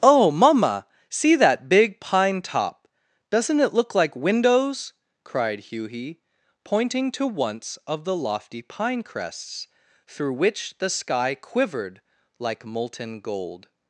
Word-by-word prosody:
"Oh, 265 - +9
mamma, 155 - +5 0.2
see 315 +2 +5
that 130 - +4
big 205 +2 +5
pine 190 0 +2
top! 380 - -4 0.4
Doesn't 235 +8 +2
it 275 - +3
look 235 -1 +1
like 165 -8 +2
windows?" 245 - +2 0.3
cried 105 -3 -3
Hughie, 120 +9 -10 0.4
pointing 250 +5 -1
to 275 +2 -2
once 115 - -4
of 155 +1 -5
the 190 0 -2
lofty 105 -3 -6
pine 235 - -4
crests - - -9 0.4
through 145 -3 -5
which 205 - -1
the 190 - -1
sky 130 -8 -1
quivered 135 - -4 0.4
like 115 -1 -6
molten 115 0 -8
gold. 95 -2 -9
185 Hz, 130 wpm, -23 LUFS, -, 0.4 s, Oh